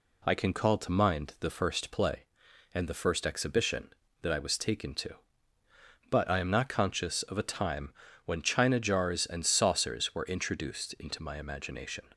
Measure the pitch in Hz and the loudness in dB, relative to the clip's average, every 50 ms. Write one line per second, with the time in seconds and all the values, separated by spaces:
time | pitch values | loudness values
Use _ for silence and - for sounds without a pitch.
0 | _ _ _ _ - 90 92 - - 95 90 - - 110 107 101 - - 90 95 | _ _ _ _ -2 -2 0 2 2 0 0 2 4 4 4 2 0 0 2 4
1 | 104 98 82 73 76 - - _ - 82 - - 92 85 - - - - - - | 4 4 2 0 -4 -8 -8 _ -6 -6 -2 0 -2 0 0 -4 -8 -6 -2 0
2 | 101 87 - - - _ _ _ - - - - - _ - 90 87 80 - - | 0 0 0 -4 -10 _ _ _ -20 -20 -20 -20 -20 _ -4 -4 -2 -2 -4 0
3 | - 92 82 - - 82 - - - 78 69 117 - - - - - - - _ | 0 2 2 2 -2 -4 -4 -2 -6 0 0 2 2 2 -2 -4 -8 -10 -20 _
4 | _ _ _ _ - 85 80 76 73 80 - - - - 107 - - 71 69 - | _ _ _ _ -2 -2 -2 -2 0 -2 -2 -2 0 -2 -2 -2 -4 -8 -8 -8
5 | - - - - _ _ _ _ _ _ _ _ _ _ _ - - - - _ | -10 -10 -12 -14 _ _ _ _ _ _ _ _ _ _ _ -20 -20 -20 -20 _
6 | _ _ - 120 - - 92 92 90 90 98 113 131 - - - 101 90 - - | _ _ 2 4 4 4 2 2 2 4 4 2 2 2 2 2 2 2 2 -2
7 | 87 85 - - - - 95 101 - - - - 101 87 73 71 71 - - - | -4 -2 -2 -4 -4 -2 -2 -4 -2 -4 -2 -2 -2 0 0 -4 -6 -10 -12 -18
8 | - - - - _ - 87 82 - - - - 123 127 127 120 107 104 98 95 | -20 -20 -20 -12 _ -4 -4 0 0 2 4 6 6 6 4 2 2 2 2 2
9 | 90 90 87 85 - - - 85 80 - - - 113 95 85 - - - 60 - | 2 2 0 -2 -4 -4 -4 -2 0 2 4 6 6 4 4 4 0 -2 -2 -4
10 | - - _ 82 - - 92 - - - 92 - 80 67 - - - - - - | -4 -4 _ -6 -4 -4 -2 -4 -2 -2 -2 -4 -4 -6 -6 -8 -10 -10 -10 -12
11 | - 80 - - 78 76 71 76 76 71 71 71 - - 67 60 - - - - | -8 -10 -8 -8 -8 -8 -8 -8 -6 -8 -8 -8 -8 -8 -8 -8 -8 -8 -10 -10
12 | - - - | -12 -16 -20